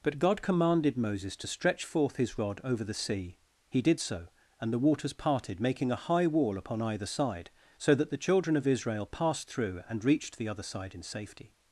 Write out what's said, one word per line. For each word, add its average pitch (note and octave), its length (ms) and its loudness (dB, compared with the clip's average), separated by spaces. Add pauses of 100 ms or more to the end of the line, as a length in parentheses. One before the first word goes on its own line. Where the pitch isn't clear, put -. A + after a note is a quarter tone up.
But D3 160 0
God F#3 220 4
commanded E3 560 4
Moses G#2 400 -2
to F#2+ 100 -10
stretch - 380 -2
forth D3 320 0
his B2 220 -2
rod G2+ 260 -4
over A#2+ 200 -2
the G#2 100 -6
sea; F#2+ 440 -6 (300)
he C3 140 0
did D#3 180 4
so, E2+ 300 -8 (320)
and A2+ 120 -2
the A#2+ 60 0
waters C#3+ 340 2
parted, B2 480 -2
making C3 300 0
a B2 60 0
high F3 300 2
wall D3 300 2
upon A2 260 -4
either G#2+ 240 -2
side, G#2 440 -4 (280)
so - 160 6
that D3 160 2
the C#3+ 80 -4
children E3 380 2
of C#3 100 2
Israel A2 400 0
passed - 420 -2
through F#2 400 -4
and G#2+ 160 -4
reached - 340 2
the A2+ 100 -4
other G#2 140 -6
side F#2+ 320 -10
in F2 80 -12
safety. - 520 -12 (180)